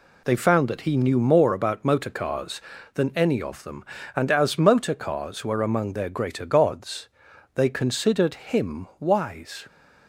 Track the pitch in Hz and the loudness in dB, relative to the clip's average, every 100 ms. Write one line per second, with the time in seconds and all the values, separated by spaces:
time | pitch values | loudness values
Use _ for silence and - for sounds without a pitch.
0 | _ _ - 123 - 175 127 - - 139 | _ _ 0 2 4 4 2 -2 -2 0
1 | 127 131 120 165 135 95 110 107 139 143 | 2 2 4 6 6 2 -2 -2 0 0
2 | - - 78 69 - - - - - - | -2 -6 -6 -6 -8 -14 -16 -20 -10 -4
3 | 135 165 170 123 71 69 - 73 - - | -2 0 0 0 -4 -10 -14 -14 -16 -16
4 | - - 131 147 147 - 165 240 - 147 | -8 -4 0 2 2 4 4 4 0 -6
5 | - 71 76 - 110 110 110 113 104 101 | -6 -6 -8 -8 -4 -2 0 -2 -2 -6
6 | 92 92 98 - 85 151 120 - - - | -6 -6 -6 -6 0 2 2 0 -12 -16
7 | - _ - - _ - 131 127 127 - | -16 _ -20 -20 _ -2 0 0 -2 0
8 | 220 220 170 - - 233 98 76 92 _ | 0 2 0 -2 -4 -2 -2 -8 -12 _
9 | 156 202 139 80 82 - - _ _ _ | -2 0 -2 -12 -16 -18 -20 _ _ _